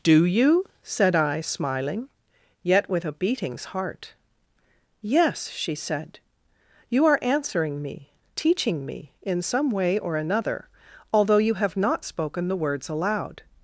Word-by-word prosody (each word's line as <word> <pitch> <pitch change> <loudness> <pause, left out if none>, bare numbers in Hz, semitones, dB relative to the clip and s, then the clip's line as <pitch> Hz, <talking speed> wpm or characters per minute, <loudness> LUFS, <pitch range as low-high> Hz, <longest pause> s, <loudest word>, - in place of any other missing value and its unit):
"Do 160 0 +8
you?" 275 - +5 0.2
said 185 -4 +2
I, 155 -1 +2
smiling, 145 - -3 0.5
yet 190 +2 +4
with 180 -2 -1
a 155 - -3
beatings 185 - -3
heart. 190 0 -7 0.9
"Yes," 295 +11 +2
she - - -4
said; - - -6 0.7
"you 260 +6 +4
are 295 -3 +6
answering 180 - -1
me, 140 0 -10 0.2
teaching 270 - +1
me, 140 0 -11
in 180 -3 -2
some 255 +10 0
way 190 -2 +1
or 170 -6 -4
another, 185 +9 -2 0.4
although 210 -1 +5
you 220 +1 +3
have 200 -3 -1
not 195 +2 +1
spoken 175 +2 -4
the 190 - 0
words 145 -5 -3
aloud. 185 +7 -3
190 Hz, 140 wpm, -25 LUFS, 155-225 Hz, 0.9 s, Do